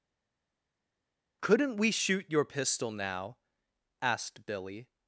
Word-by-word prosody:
"Couldn't 275 -6 +4
we 220 +1 +4
shoot 190 -1 +2
your 150 -2 +3
pistol 130 -4 0
now?" 95 -2 -6 0.6
asked - - -2
Billy. 100 +6 -9
135 Hz, 95 wpm, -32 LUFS, -, 0.6 s, Couldn't